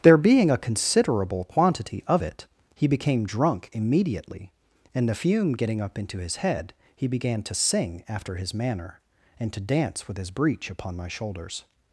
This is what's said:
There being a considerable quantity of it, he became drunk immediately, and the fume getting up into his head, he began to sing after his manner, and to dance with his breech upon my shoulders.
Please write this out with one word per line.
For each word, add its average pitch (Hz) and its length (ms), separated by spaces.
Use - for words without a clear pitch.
There 160 140
being 190 320
a 127 80
considerable 104 840
quantity 160 640
of 170 160
it, - 260
he - 140
became 135 380
drunk 110 480
immediately, 110 760
and 123 140
the 110 60
fume 185 380
getting 110 280
up 101 180
into 98 200
his 87 180
head, 110 360
he 135 120
began 120 360
to - 120
sing 104 520
after 104 280
his 95 180
manner, 104 480
and 113 140
to - 60
dance 131 480
with 98 100
his 92 140
breech 135 400
upon 90 240
my 87 140
shoulders. 90 560